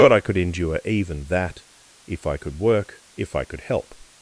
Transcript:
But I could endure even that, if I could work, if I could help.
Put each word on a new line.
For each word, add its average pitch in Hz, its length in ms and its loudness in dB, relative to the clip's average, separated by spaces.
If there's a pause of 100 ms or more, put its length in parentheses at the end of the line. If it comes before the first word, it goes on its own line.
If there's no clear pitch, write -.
But 135 100 8
I 110 80 8
could 98 180 0
endure 85 460 0
even 85 420 -2
that, 90 400 -2 (420)
if - 180 -8
I 73 100 0
could 71 220 -10
work, 107 440 0 (140)
if - 180 -8
I 67 100 -2
could - 180 -12
help. - 340 -6 (260)